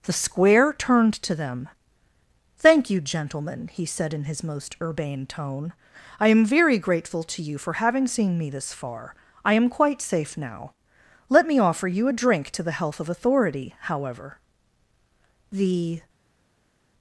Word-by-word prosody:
The 180 Hz, -, -2 dB
Square 210 Hz, -, +5 dB
turned 235 Hz, -4 st, +4 dB
to 180 Hz, -, -3 dB
them: 135 Hz, -3 st, -8 dB, 0.9 s
"Thank 315 Hz, -6 st, +7 dB
you, 190 Hz, -3 st, 0 dB
gentlemen," 150 Hz, +2 st, -7 dB
he 175 Hz, -, -7 dB
said 160 Hz, -1 st, -4 dB
in 150 Hz, -, -7 dB
his 155 Hz, +2 st, -7 dB
most 145 Hz, -4 st, -9 dB
urbane 145 Hz, -5 st, -6 dB
tone. 145 Hz, +1 st, -9 dB, 0.5 s
"I 215 Hz, +1 st, +5 dB
am 220 Hz, 0 st, +7 dB
very 275 Hz, +1 st, +5 dB
grateful 175 Hz, -1 st, -3 dB
to 170 Hz, -, -7 dB
you 150 Hz, -2 st, -8 dB
for 170 Hz, -, -6 dB
having 240 Hz, +7 st, +1 dB
seen 220 Hz, -8 st, -1 dB
me 155 Hz, -3 st, -5 dB
this 135 Hz, -1 st, -8 dB
far. 115 Hz, -2 st, -12 dB, 0.3 s
I 205 Hz, -, +4 dB
am 235 Hz, +2 st, +4 dB
quite 290 Hz, +2 st, +1 dB
safe 165 Hz, -, -4 dB
now. 125 Hz, -10 st, -11 dB, 0.6 s
Let 320 Hz, +4 st, +6 dB
me 285 Hz, -4 st, +3 dB
offer 180 Hz, -2 st, +1 dB
you 205 Hz, +8 st, -1 dB
a 275 Hz, -, +1 dB
drink 235 Hz, -, +1 dB
to 185 Hz, -, -6 dB
the 170 Hz, -1 st, -4 dB
health 155 Hz, -4 st, -5 dB
of 165 Hz, 0 st, -7 dB
authority!" 175 Hz, -, 0 dB
However, 140 Hz, -6 st, -8 dB, 1.1 s
the 180 Hz, -4 st, -2 dB
175 Hz, 160 wpm, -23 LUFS, 150-225 Hz, 1.1 s, Thank